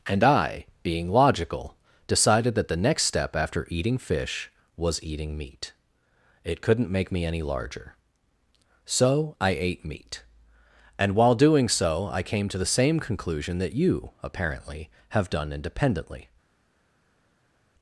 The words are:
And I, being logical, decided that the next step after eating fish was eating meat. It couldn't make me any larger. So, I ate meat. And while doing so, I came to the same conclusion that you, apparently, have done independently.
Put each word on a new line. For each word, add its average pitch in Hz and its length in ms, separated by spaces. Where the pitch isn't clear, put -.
And 98 160
I, 98 420
being 87 280
logical, 120 640
decided 113 480
that 98 120
the 80 100
next 120 260
step - 320
after 80 340
eating 90 280
fish - 540
was 80 280
eating 76 340
meat. - 360
It 85 180
couldn't 113 280
make 95 220
me 87 140
any 82 160
larger. 67 540
So, 147 560
I 95 120
ate 90 340
meat. - 380
And 98 180
while 117 200
doing 139 340
so, 87 420
I 92 120
came 101 260
to 98 80
the 92 80
same 147 340
conclusion 87 600
that 90 160
you, 127 360
apparently, 76 680
have 101 200
done 76 240
independently. 82 760